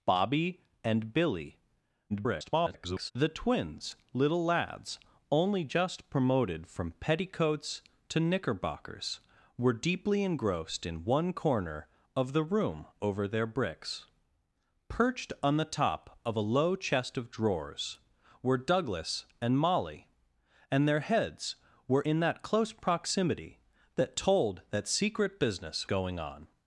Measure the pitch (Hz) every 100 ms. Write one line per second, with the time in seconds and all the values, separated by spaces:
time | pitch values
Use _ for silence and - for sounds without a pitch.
0 | - 90 104 147 175 175 _ _ 113 110
1 | 110 156 170 90 73 _ _ _ _ _
2 | _ 101 113 85 - 156 170 - 95 92
3 | - 123 160 - 240 240 85 76 - -
4 | _ 123 147 175 170 170 104 - 104 -
5 | - _ _ 147 190 202 143 170 185 -
6 | - 143 127 131 107 80 82 - 85 -
7 | - 165 185 - 160 151 - - _ _
8 | _ 160 165 190 160 101 85 73 - -
9 | - - _ _ _ - 123 110 160 180
10 | 208 202 196 151 110 85 82 - 87 82
11 | 90 139 175 175 160 117 85 76 - _
12 | _ - 131 147 156 214 147 78 76 _
13 | 104 98 101 110 113 113 104 - - -
14 | - _ _ _ _ _ _ _ _ -
15 | 247 247 - - 143 151 151 - 123 78
16 | - - 120 110 104 127 170 185 - 135
17 | 123 - 117 - 110 90 73 78 - -
18 | _ _ _ - 123 131 131 185 147 85
19 | 80 - - _ 120 135 165 180 85 78
20 | _ _ _ _ _ _ _ 139 147 151
21 | - 220 90 76 - - _ _ - 135
22 | 151 156 165 - - 214 220 - - 170
23 | - - 175 101 80 - _ _ _ -
24 | 127 - - 190 117 92 _ 104 - -
25 | 208 214 196 - 123 92 80 - - 98
26 | 92 90 76 71 - _